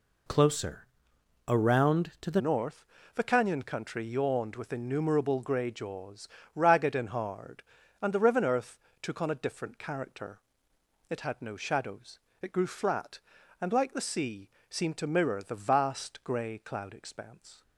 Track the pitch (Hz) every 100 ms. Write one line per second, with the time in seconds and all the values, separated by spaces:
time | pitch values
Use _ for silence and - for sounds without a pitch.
0 | _ _ - - 147 147 85 - _ _
1 | _ _ _ _ - 120 113 123 147 156
2 | 165 - - 180 156 131 123 - _ -
3 | - - - 247 208 151 117 117 110 120
4 | 113 123 139 127 110 110 117 123 123 139
5 | 156 151 135 131 123 131 123 117 104 95
6 | 98 101 - - - - 170 165 151 135
7 | 113 120 107 95 - - _ - _ _
8 | 202 196 226 240 156 127 - - _ _
9 | - - 160 151 131 - 113 120 - 139
10 | 131 - 101 101 _ _ _ _ _ _
11 | _ 165 147 120 117 101 - 143 117 101
12 | - - _ _ 190 185 180 - 202 127
13 | - - _ - - _ 208 240 262 277
14 | - 185 131 101 98 _ _ - 165 156
15 | 156 170 156 98 98 107 101 135 139 131
16 | - - - 120 113 110 - 110 98 -
17 | - - 107 - - - _